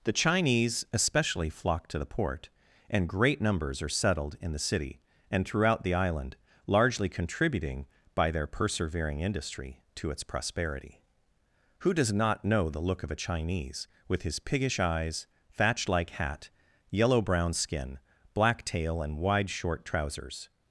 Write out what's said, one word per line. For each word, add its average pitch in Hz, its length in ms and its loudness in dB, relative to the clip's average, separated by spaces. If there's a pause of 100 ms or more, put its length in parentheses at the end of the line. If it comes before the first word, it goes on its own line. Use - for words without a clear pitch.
The 110 100 2
Chinese 127 680 2 (100)
especially 104 560 0
flock 80 400 -2
to 80 100 -4
the 71 60 -2
port, 69 440 -4 (400)
and 95 180 2
great 113 320 2
numbers 80 420 0
are 76 80 -4
settled 73 520 0
in 87 100 -4
the 76 80 -4
city 73 400 -4 (300)
and 95 160 0
throughout 110 380 2
the 90 100 2
island, 85 420 0 (300)
largely 107 420 4
contributing 82 760 -2 (300)
by 82 160 2
their 78 160 0
persevering 80 720 -2
industry 78 640 -6 (120)
to - 160 -4
its - 120 -8
prosperity. - 760 -6 (760)
Who 185 140 2
does 139 180 2
not 107 340 2
know 98 240 4
the 76 100 -6
look 90 240 0
of 73 80 -8
a 78 40 -4
Chinese, 80 720 -4 (200)
with 92 160 -2
his 80 160 -4
piggish 131 400 -2
eyes, 82 480 -2 (240)
thatch 110 360 0
like 87 240 2
hat, 71 380 -6 (400)
yellow 117 320 4
brown 87 320 2
skin, 65 460 -4 (340)
black 113 320 2
tail, 82 360 -2
and 76 160 -4
wide 98 320 2
short - 360 -4
trousers? 71 640 -6 (220)